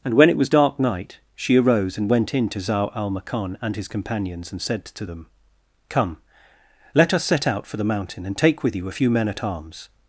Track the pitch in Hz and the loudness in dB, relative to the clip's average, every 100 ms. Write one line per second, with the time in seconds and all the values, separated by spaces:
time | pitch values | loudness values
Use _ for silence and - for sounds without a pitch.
0 | 131 117 160 160 135 151 143 - 131 92 | 2 6 6 6 2 4 4 2 -2 -2
1 | 98 - _ - - 127 123 113 95 98 | -8 -18 _ -10 4 4 6 4 2 -2
2 | 104 120 107 139 113 107 92 104 101 117 | 2 2 2 0 0 -2 -2 -2 -2 -4
3 | 104 95 - 120 95 95 113 104 95 107 | -4 -6 -6 -6 -6 -6 -6 -6 -6 -8
4 | - 110 95 87 85 90 - 110 - - | -6 -6 -6 -8 -10 -8 -4 -6 -6 -12
5 | 95 85 80 _ _ _ _ _ _ 143 | -10 -10 -16 _ _ _ _ _ _ -2
6 | 98 80 _ _ _ _ _ _ _ 147 | 0 -4 _ _ _ _ _ _ _ 2
7 | 165 175 - 156 139 101 - 104 104 107 | 2 2 0 0 0 -4 -6 -4 -2 -2
8 | 92 - 92 98 160 156 123 95 92 - | -6 -8 -8 2 2 2 -4 -4 -8 -2
9 | 127 117 107 - 107 85 80 - - _ | 2 2 0 -4 -6 -6 -10 -18 -20 _